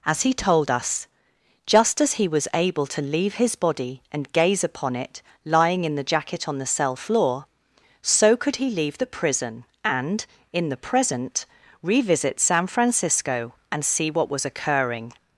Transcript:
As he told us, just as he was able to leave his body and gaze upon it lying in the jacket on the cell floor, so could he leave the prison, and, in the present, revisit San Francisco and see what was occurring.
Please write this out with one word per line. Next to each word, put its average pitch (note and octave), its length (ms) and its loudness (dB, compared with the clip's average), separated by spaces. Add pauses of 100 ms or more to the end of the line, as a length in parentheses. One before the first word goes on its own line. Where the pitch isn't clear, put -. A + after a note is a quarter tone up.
As D#3 200 0
he C4 100 2
told D#3+ 380 2
us, - 360 -2 (600)
just A3 340 4
as D4 120 2
he G#3 140 0
was D#3 260 0
able E3+ 340 0
to - 160 -6
leave E3 320 -2
his A#3 200 0
body C3+ 460 -2 (100)
and C#3+ 200 -6
gaze F#3 320 2
upon C3 320 -4
it - 260 -10 (240)
lying E3 380 4
in D3+ 120 -2
the C#3+ 80 -4
jacket D#3+ 440 -2
on C#3+ 100 -4
the C3+ 80 -6
cell C3+ 300 0
floor, C#3 540 0 (540)
so G#3+ 360 6
could C#4 200 -2
he C4 140 -2
leave D#3 260 -2
the - 160 -4
prison, B2 520 -2 (180)
and, D#3 420 -2 (280)
in E3+ 160 0
the C3 80 -2
present, C#3+ 680 -2 (380)
revisit F#3 560 2
San F3+ 280 2
Francisco D3 880 0 (200)
and D3+ 120 -4
see - 240 -2
what D#3 200 0
was C#3 160 -4
occurring. A#2+ 680 -2 (240)